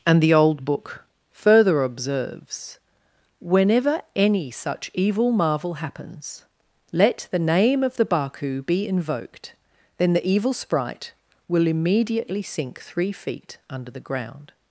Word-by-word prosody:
And 165 -1 +6
the 160 +1 +6
old 155 -3 +4
book 145 0 -5 0.3
further 210 -9 +5
observes: 130 +1 -6 0.6
"Whenever 220 - +3
any 195 -7 +2
such 115 - -7
evil 210 +6 +1
marvel 170 -4 0
happens, 155 +1 -11 0.5
let - - +2
the 180 - -1
name 200 +12 +3
of 260 -1 -2
the 230 - +3
Baku 140 -5 -3
be 180 +8 -1
invoked: 175 -5 -5 0.4
then 175 0 +2
the 175 +1 0
evil 210 +7 +1
sprite 470 - -4 0.3
will 170 -1 +2
immediately 200 +5 0
sink 155 -8 -7
three 180 +3 -3
feet 200 - -10
under 130 -3 -10
the 130 - -12
ground." 135 +2 -9
175 Hz, 130 wpm, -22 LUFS, 145-205 Hz, 0.6 s, And